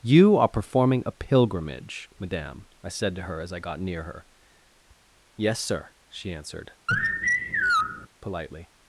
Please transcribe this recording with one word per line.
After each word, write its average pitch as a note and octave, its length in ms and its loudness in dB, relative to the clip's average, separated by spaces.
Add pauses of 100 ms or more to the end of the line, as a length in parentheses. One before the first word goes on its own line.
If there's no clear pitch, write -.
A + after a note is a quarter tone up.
"'You F3 340 8
are A#2 100 4
performing B2+ 580 2
a - 60 -2
pilgrimage, F#2+ 1040 0
Madame?' D#2+ 480 -8 (180)
I E2+ 60 -10
said F#2+ 260 -4
to F2+ 80 -10
her F2 160 -8
as F2 140 -8
I F2 60 -8
got E2+ 200 -8
near F2+ 220 -4
her."' - 240 -12 (1120)
Yes, G#2+ 220 0
sir,' E2 300 -6 (200)
she - 240 -12
answered, - 380 -14 (1500)
politely. E2+ 480 -10 (200)